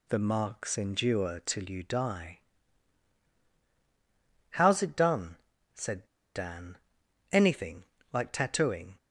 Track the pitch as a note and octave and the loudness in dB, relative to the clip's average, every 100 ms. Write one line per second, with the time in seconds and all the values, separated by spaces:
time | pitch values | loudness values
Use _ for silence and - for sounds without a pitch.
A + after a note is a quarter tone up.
0 | _ A2 G#2 A2 G#2+ - - - G2 G2 | _ 0 2 2 0 -4 -6 -4 -2 0
1 | B2 A2 F2+ E2+ - - F#2 F#2 F2+ A#2+ | 2 2 0 -4 -6 -6 -6 -8 -4 -2
2 | B2+ F#2 E2 E2 _ _ _ _ _ _ | -2 -4 -10 -16 _ _ _ _ _ _
3 | _ _ _ _ _ _ _ _ _ _ | _ _ _ _ _ _ _ _ _ _
4 | _ _ _ _ _ - F3+ G3 F3 D3 | _ _ _ _ _ 4 6 6 0 2
5 | E3+ C#3+ F2 E2+ _ _ _ - - G2 | 2 2 -4 -14 _ _ _ -10 -6 -6
6 | - _ _ - F2+ E2+ F2 F2 _ _ | -8 _ _ -6 -6 -8 -14 -16 _ _
7 | _ _ _ G3+ G3 - E2+ F2 - _ | _ _ _ 6 6 4 -6 -10 -18 _
8 | _ B2 A#2+ - C3 - D3 F2 E2+ G2 | _ -4 -2 -2 -2 2 0 0 -10 -20
9 | _ | _